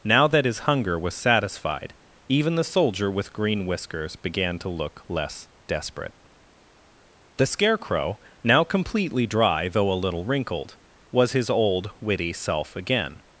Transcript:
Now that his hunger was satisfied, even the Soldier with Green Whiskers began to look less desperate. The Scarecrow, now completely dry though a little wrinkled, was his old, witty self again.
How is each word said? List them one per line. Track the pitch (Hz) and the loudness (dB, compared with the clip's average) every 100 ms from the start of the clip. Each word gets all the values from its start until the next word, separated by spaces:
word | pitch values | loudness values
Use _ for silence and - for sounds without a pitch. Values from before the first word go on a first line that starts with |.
Now | 107 117 147 | 4 4 6
that | 151 | 4
his | 131 110 | 2 0
hunger | - 143 98 85 | 0 0 0 -2
was | 87 | -2
satisfied, | - 123 113 101 - 80 71 - - - - - | -2 2 4 2 -6 -6 -6 -8 -18 -20 -20 0
even | 135 151 | 0 2
the | 165 | 0
Soldier | 160 190 143 98 101 | 0 2 2 2 -2
with | 98 - | -2 -4
Green | - 107 107 92 | -2 -2 0 -2
Whiskers | 87 - 82 78 | -4 -4 -8 -8
began | - 92 90 90 87 | -6 -4 0 0 -2
to | 95 | -6
look | 85 76 - - | -4 -6 -8 -6
less | 85 73 - - _ - | -4 -4 -8 -18 _ -6
desperate. | 78 - - 50 - - - - _ _ _ _ _ _ _ _ - | -6 -4 -10 -12 -14 -20 -20 -20 _ _ _ _ _ _ _ _ -2
The | |
Scarecrow, | 135 - 208 220 - 82 73 110 - - | 0 2 2 0 -2 -2 -2 -6 -14 -4
now | 117 131 | 4 4
completely | 165 196 - 220 180 127 113 | 6 0 0 -2 0 0 0
dry | 110 110 78 90 | 2 2 2 0
though | 98 101 | 0 2
a | 92 | 2
little | 92 85 | 0 -2
wrinkled, | 98 139 123 85 65 - _ _ _ | -2 -4 -2 -6 -8 -16 _ _ _
was | 123 123 | 2 4
his | 131 117 | 2 0
old, | 113 107 92 98 - | 2 2 2 -4 -8
witty | 107 92 85 | -2 -2 -2
self | 82 - 78 76 | -4 -4 -4 -4
again. | 98 92 127 73 - - _ | -8 -2 -2 -2 -10 -20 _